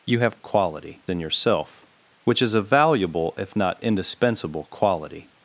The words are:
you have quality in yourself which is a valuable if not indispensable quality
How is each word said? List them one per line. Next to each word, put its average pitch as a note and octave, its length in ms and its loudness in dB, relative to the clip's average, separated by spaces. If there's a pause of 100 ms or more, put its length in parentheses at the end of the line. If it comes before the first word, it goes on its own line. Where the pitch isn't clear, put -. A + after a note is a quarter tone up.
you A#2+ 160 0
have A#2 200 0
quality E2 720 -2
in F2 120 -2
yourself D#2+ 640 -2 (380)
which A#2+ 180 2
is A2+ 120 2
a A2 80 2
valuable G#2 760 2
if - 160 -8
not F#2+ 260 -2
indispensable A2 840 -2
quality D#2+ 680 -4 (140)